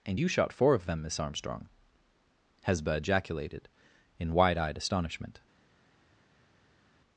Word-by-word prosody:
"And 95 -3 -3
you 175 - +2
shot 185 - +2
four 145 - +6
of 90 - -2
them, 80 -3 -3
Miss 80 - -4
Armstrong!" 75 0 -6 1.0
Hesba 80 -5 0
ejaculated, 85 -3 -2 0.5
in 80 -2 -4
wide 90 0 +6
eyed 80 -3 -2
astonishment. 90 -5 -3
85 Hz, 115 wpm, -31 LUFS, 80-95 Hz, 1.0 s, four